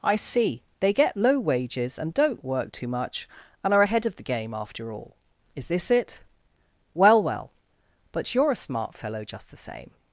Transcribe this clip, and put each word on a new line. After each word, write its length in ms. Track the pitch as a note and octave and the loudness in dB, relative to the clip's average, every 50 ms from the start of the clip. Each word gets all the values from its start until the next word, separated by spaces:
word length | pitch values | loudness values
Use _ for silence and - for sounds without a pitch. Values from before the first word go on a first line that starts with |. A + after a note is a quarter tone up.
| - | 2
"I 120 | G3 G#3 | 0 0
see. 460 | G#3+ - - - A#3+ A#3 F3+ A#2 A#2+ _ _ _ _ | 0 2 2 2 2 2 0 -2 -6 _ _ _ _
They 140 | G3 G3 G3+ | 0 2 4
get 220 | - D4 - - | 4 2 2 2
low 240 | G3+ G#3 B3+ C#4+ C#4 | 2 2 2 2 2
wages 600 | G#3 D#3+ C3 B2 B2+ A#2+ - C3 A#2+ C3 - - | 2 0 0 0 -2 -4 -4 -4 -4 -4 -4 -4
and 140 | D3 D#3+ E3 | -6 -2 2
don't 300 | - D4 D4+ - - - | 2 2 2 0 -4 -6
work 280 | B2+ C3 C3 - G#2 | -4 -2 -2 -2 -4
too 160 | - - B2+ | -8 -8 -6
much 400 | A#2+ B2 B2 B2 - - - - _ - - - _ _ _ - | -4 -4 -4 -4 -4 -6 -10 -12 _ -20 -20 -20 _ _ _ 0
and 100 | G3 G3+ | 4 6
are 100 | G3+ | 6
ahead 260 | G3+ F#3+ A3 A3+ G#3+ | 6 6 4 0 0
of 80 | A3 - | 0 -4
the 80 | - | -4
game, 320 | A#2 - B2+ A#2 A2 A2+ A2+ | -6 -4 -4 -4 -4 -6 -6
after 380 | G#2+ G#2+ - - - A#2 A2+ | -8 -8 -8 -8 -10 -8 -8
all. 240 | G#2+ - - - _ _ _ _ _ _ _ _ _ | -8 -10 -12 -14 _ _ _ _ _ _ _ _ _
Is 120 | C#3 B2+ | -12 -4
this 240 | - E3 F3+ - - | -2 -2 -2 2 2
it? 300 | A#3+ B3 - - - - - _ _ _ _ _ _ _ _ _ _ _ _ _ _ | 2 2 2 -2 -12 -16 -18 _ _ _ _ _ _ _ _ _ _ _ _ _ _
Well, 260 | E3 F#3+ G#3 A3+ A3 | 6 8 8 8 6
well. 280 | F#3+ C#3+ A2 G#2 - - _ _ _ _ _ _ _ _ _ _ _ _ | 4 0 -4 -4 -8 -14 _ _ _ _ _ _ _ _ _ _ _ _
But 220 | - E3+ - - - | -8 -6 -6 -2 0
you're 160 | B3 D4 D#4 | 2 2 2
a 60 | B3 | 0
smart 400 | - - - C3 A2+ A2 - - | -2 -2 -4 -2 -4 -4 -6 -8
fellow, 280 | - - A2 A2 A2 A2 | -8 -8 -6 -6 -6 -8
just 260 | - - G#2 - - | -10 -12 -14 -14 -14
the 60 | - | -12
same." 340 | - - - - A#1 B1 - _ _ _ _ | -12 -12 -10 -12 -14 -14 -16 _ _ _ _